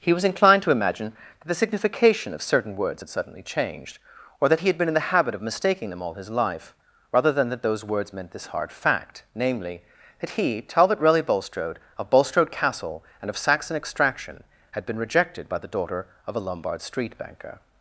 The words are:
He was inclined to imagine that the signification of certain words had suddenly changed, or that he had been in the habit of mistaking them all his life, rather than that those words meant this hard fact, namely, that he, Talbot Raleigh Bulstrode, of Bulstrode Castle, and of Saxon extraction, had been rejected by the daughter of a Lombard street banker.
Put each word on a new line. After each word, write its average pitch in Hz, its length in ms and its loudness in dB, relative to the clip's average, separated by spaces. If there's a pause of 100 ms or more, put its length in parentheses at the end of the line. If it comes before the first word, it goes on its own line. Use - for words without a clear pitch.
He 170 120 2
was 180 120 0
inclined 196 380 6
to 165 80 0
imagine 107 420 0 (260)
that - 80 -16
the 170 80 0
signification 214 760 2
of 78 80 -10
certain 110 340 0
words 92 280 -2
had 90 80 -14
suddenly - 340 -6
changed, 82 560 -6 (400)
or 143 80 4
that 160 140 4
he 180 80 -2
had 175 100 2
been 165 120 0
in 160 60 -2
the 156 160 0
habit 160 220 2
of 98 80 -8
mistaking 113 480 -2
them 90 140 -8
all 85 100 -6
his 98 160 -10
life, 110 460 -4 (360)
rather 139 220 4
than 131 160 2
that 120 140 -6
those 110 200 0
words 104 300 -4
meant 92 180 -10
this - 160 -12
hard 82 240 -6
fact, - 520 -2 (120)
namely, 110 460 -4 (380)
that - 120 -8
he, 123 300 -2
Talbot 190 380 2
Raleigh 160 280 4
Bulstrode, 90 520 -2 (180)
of 98 140 -6
Bulstrode 139 400 6
Castle, 87 520 -4 (200)
and 104 80 -4
of - 80 -8
Saxon 151 360 0
extraction, - 680 -2 (300)
had 104 120 -6
been 110 120 -4
rejected 113 520 -2
by 90 80 -2
the 87 100 -6
daughter 90 400 -4 (200)
of 104 100 -6
a 107 40 -2
Lombard 87 420 -6
street - 340 -8
banker. - 440 -16 (200)